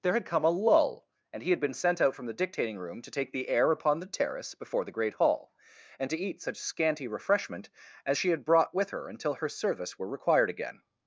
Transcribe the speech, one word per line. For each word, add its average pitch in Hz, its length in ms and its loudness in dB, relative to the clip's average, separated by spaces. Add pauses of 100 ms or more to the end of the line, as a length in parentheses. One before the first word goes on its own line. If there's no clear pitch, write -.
There 180 120 2
had 226 120 0
come 156 180 0
a 160 60 6
lull, 175 580 4 (240)
and 110 120 -8
he 165 80 0
had 160 80 4
been 131 140 0
sent 175 280 0
out 139 140 2
from 131 100 -10
the 117 80 -4
dictating 120 440 -2
room 90 240 -8
to 127 100 -16
take 139 200 -4
the 131 180 -6
air 131 220 4
upon 156 300 2
the 180 60 -10
terrace - 480 -4
before 110 300 -2
the 90 80 -8
great 110 220 -2
hall - 400 0 (440)
and 135 120 -4
to 160 80 -4
eat 185 220 -6
such 120 160 -6
scanty 156 500 -2
refreshment 104 640 -2 (360)
as - 120 2
she 185 140 0
had 151 140 0
brought 160 300 4
with 190 160 0
her 76 180 -6
until 123 260 -4
her 151 140 -4
service 113 500 -4
were 95 100 -4
required 131 420 2
again. 85 320 -8 (240)